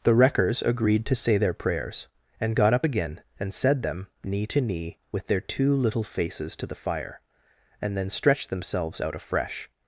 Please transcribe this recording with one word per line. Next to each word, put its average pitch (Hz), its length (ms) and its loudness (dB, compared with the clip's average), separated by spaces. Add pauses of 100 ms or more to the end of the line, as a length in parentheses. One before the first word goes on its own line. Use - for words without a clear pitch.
The 117 120 6
wreckers 120 480 4
agreed 113 420 2
to - 100 2
say 110 220 2
their 98 160 2
prayers, - 540 -4 (320)
and 113 160 -2
got 110 180 4
up 127 140 0
again 87 360 -2 (200)
and 98 120 -4
said 135 300 2
them, 82 240 -6 (160)
knee 101 240 -2
to - 140 0
knee, 85 380 -4 (120)
with 95 160 -4
their 98 140 2
two 139 340 0
little 117 300 0
faces 82 520 -4
to - 100 -6
the 87 100 -8
fire, - 440 -6 (600)
and 101 160 -2
then 95 140 -2
stretched - 380 0
themselves 90 520 -4
out 78 160 -4
afresh. - 520 -4 (180)